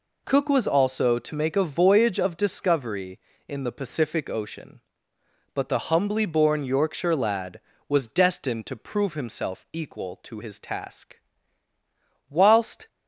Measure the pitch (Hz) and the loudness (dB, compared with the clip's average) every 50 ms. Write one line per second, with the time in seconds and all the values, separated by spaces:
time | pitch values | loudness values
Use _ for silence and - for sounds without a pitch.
0 | _ _ _ _ _ - - 285 277 - 277 269 202 147 143 143 131 127 - - | _ _ _ _ _ 2 2 2 4 4 2 2 2 2 2 2 2 2 2 0
1 | 135 123 120 120 - - 156 147 151 160 - 196 190 160 135 170 180 190 202 208 | 2 2 2 0 -2 -6 -4 -2 -2 0 0 0 0 0 2 4 4 6 6 6
2 | 233 233 180 208 175 185 165 - 202 196 - - - 185 170 151 123 117 104 98 | 4 4 2 0 -2 -2 -2 -2 -2 -2 -2 -2 2 2 0 2 0 -4 -6 -6
3 | 95 92 92 _ _ _ _ _ _ - 147 139 135 123 - - 139 - - - | -6 -8 -12 _ _ _ _ _ _ -10 -8 -4 -4 -6 -6 -6 -6 -4 0 0
4 | 156 - - 165 - - 104 113 107 - - - - - - - _ _ _ _ | 0 0 0 -6 -4 -2 -6 -6 -6 -6 -10 -14 -16 -18 -20 -20 _ _ _ _
5 | _ _ _ _ _ _ _ _ _ _ _ 139 131 - 135 117 - - 160 170 | _ _ _ _ _ _ _ _ _ _ _ -6 -2 -2 -2 -4 0 2 2 2
6 | 202 202 208 220 220 180 147 160 151 151 151 151 143 127 131 135 156 156 - - | 2 0 0 -2 -2 0 2 2 2 4 2 0 -2 -2 0 0 0 -2 -2 -4
7 | - 175 165 143 120 107 101 95 92 92 92 - _ _ _ _ _ _ 143 143 | -2 -2 0 0 0 -2 -2 -4 -6 -10 -12 -16 _ _ _ _ _ _ 0 0
8 | 127 113 _ 170 180 180 - - - 135 117 113 107 - 127 110 _ - - 208 | 0 0 _ 4 4 4 2 0 -2 -4 -4 -4 -6 -8 -10 -10 _ -6 -2 -2
9 | 208 185 - 156 127 113 - - 113 95 92 - _ _ - 165 156 - - 107 | -2 0 -2 -6 -6 -6 -6 -4 -4 -6 -6 -8 _ _ -8 -8 -8 -8 -8 -8
10 | 98 90 92 _ - - 113 104 110 110 101 - - - 110 95 92 - - - | -8 -8 -8 _ -12 -12 -12 -10 -10 -10 -12 -12 -8 -6 -6 -6 -6 -10 -14 -16
11 | - _ - _ _ _ _ _ _ _ _ _ _ _ _ _ _ _ _ _ | -16 _ -20 _ _ _ _ _ _ _ _ _ _ _ _ _ _ _ _ _
12 | _ _ _ _ _ _ 135 156 190 208 226 233 220 - - _ - _ _ _ | _ _ _ _ _ _ 2 4 6 8 6 6 4 -2 -8 _ -12 _ _ _
13 | _ | _